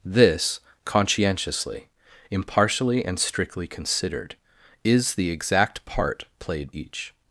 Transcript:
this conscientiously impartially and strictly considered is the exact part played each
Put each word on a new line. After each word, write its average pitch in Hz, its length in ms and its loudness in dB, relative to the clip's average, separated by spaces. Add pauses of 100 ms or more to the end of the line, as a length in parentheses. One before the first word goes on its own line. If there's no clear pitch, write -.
this 95 560 4 (240)
conscientiously - 1040 -2 (400)
impartially 107 720 0
and 92 160 -4
strictly - 480 -4
considered - 680 -6 (480)
is 123 320 4
the 90 140 0
exact 92 540 0
part - 400 -4 (160)
played 73 340 -6
each - 400 -10 (160)